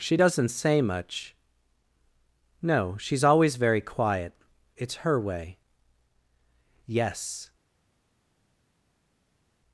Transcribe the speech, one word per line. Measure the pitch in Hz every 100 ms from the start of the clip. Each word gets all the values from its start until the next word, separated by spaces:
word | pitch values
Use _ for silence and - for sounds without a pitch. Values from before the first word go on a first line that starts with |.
'She | -
doesn't | 165 180 160 120
say | - 156 151
much.' | 117 90 - - - _ _ _ _ _ _ _ _ _ _ _ _ _
'No, | 170 143 92 98
she's | - 135
always | 143 156 160 123
very | 117 110
quiet. | - - 110 95 85 _ _ _ _ -
It's | 123 -
her | 165 135
way.' | 101 87 82 92 _ _ _ _ _ _ _ _ _ _ _ _ -
'Yes. | 113 113 - - - - _ _ _ _ _ _ _ _ _ _ _ _ _ _ _ _ _ _ _ _ _ _